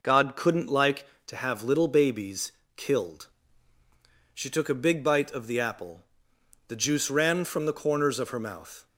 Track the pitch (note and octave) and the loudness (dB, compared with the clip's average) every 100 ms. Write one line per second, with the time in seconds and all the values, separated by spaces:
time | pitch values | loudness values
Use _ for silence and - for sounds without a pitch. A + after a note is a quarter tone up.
0 | - C3+ C3+ - E3+ E3+ D#3 C#3 C#3+ C#3 | 6 4 4 2 0 2 0 2 2 0
1 | - _ - A#2+ B2+ A2 A2+ C#3+ E3 D3+ | -10 _ -16 -8 -6 -4 0 2 4 4
2 | C#3 G#2+ G2 G2 - _ _ - - C3+ | 4 0 -8 -8 -10 _ _ -12 -2 -2
3 | F2 D2+ - _ _ _ _ _ _ _ | -2 -12 -20 _ _ _ _ _ _ _
4 | _ _ _ - C3+ D#3 D3 C3 D#3+ E3 | _ _ _ -12 -4 -2 0 2 2 2
5 | C#3+ D3 C#3+ C3 A2+ A#2+ A#2 - F2 E2+ | 2 2 0 -6 -4 -2 -2 -6 -14 -14
6 | _ _ _ _ _ _ _ A2+ B2+ D3 | _ _ _ _ _ _ _ -4 0 0
7 | - C#3 D#3+ E3+ E3+ E3+ D3+ D3 D3+ D3 | 0 2 2 2 -2 -2 -2 -2 0 2
8 | D3 B2 B2 B2 A2 F2 - - _ | 0 0 -4 -6 -6 -10 -16 -20 _